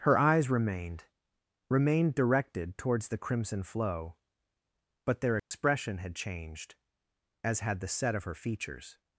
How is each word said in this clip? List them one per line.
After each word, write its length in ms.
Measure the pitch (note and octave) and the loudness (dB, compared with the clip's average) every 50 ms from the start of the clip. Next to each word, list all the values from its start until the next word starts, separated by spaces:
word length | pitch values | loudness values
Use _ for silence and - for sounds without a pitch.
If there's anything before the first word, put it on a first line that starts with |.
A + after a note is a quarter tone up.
Her 160 | - D3+ C3 | 6 6 6
eyes 340 | - C#3+ D3+ D#3 E3 D3 B2 | 6 6 6 6 4 4 2
remained 540 | C3 A#2+ A2+ G#2+ F#2+ F2+ F2 E2+ E2+ D#2+ - _ _ _ _ _ _ _ _ _ _ _ _ | 2 2 2 0 -2 -2 -6 -8 -10 -10 -14 _ _ _ _ _ _ _ _ _ _ _ _
remained 480 | _ C3 C3+ C#3 D3 D3+ D#3+ E3+ D#3+ C3 | _ 2 4 4 4 4 4 2 2 2
directed 640 | - B2+ A#2+ B2+ C3+ C3+ _ - G2 E2+ F2 F#2 | 2 4 4 4 2 2 _ -6 -6 -6 -6 -10
towards 320 | - - B2+ A#2+ A2+ G#2 - | -6 -2 -2 -2 -2 -2 -6
the 80 | A2+ | -8
crimson 460 | - - - B2+ A#2 A2 - A2 G2 F#2 | -8 -4 -4 -2 -2 -2 -2 -4 -6 -6
flow, 520 | - - A2+ A2 G2+ F2 E2 D#2+ E2 - _ _ _ _ _ _ _ _ _ _ _ _ _ _ _ _ _ _ | -6 -4 -4 -2 -2 -2 -4 -6 -10 -12 _ _ _ _ _ _ _ _ _ _ _ _ _ _ _ _ _ _
but 160 | - B2 _ | -4 -2 _
their 160 | - B2 A2+ | 0 0 0
expression 640 | G#2 - _ - _ - C#3+ C#3+ C3 - A#2 G2+ | 0 -2 _ -10 _ 2 2 2 2 -2 -6 -6
had 180 | F2+ F2+ F#2 F2 | -6 -6 -8 -8
changed, 600 | - - G#2 F2+ E2+ D#2+ D#2+ D#2+ D#2+ - - - _ _ _ _ _ _ _ _ _ _ _ _ _ - | -8 -8 -6 -6 -8 -8 -10 -12 -14 -16 -18 -20 _ _ _ _ _ _ _ _ _ _ _ _ _ -4
as 160 | A2+ A2+ - | -2 -2 -2
had 220 | G#2+ A2 G2+ F2+ | -2 -4 -4 -4
the 60 | F#2 | -4
set 280 | F#2 - - C#3 A#2+ G#2+ | -6 -4 -2 -2 0 -2
of 80 | G2+ - | -2 -4
her 100 | F2+ D#2+ | -6 -10
features. 680 | - - A#2 A2+ - - - C#2 A#1+ - - - _ _ _ _ | -6 -6 -6 -6 -6 -8 -12 -12 -14 -16 -20 -20 _ _ _ _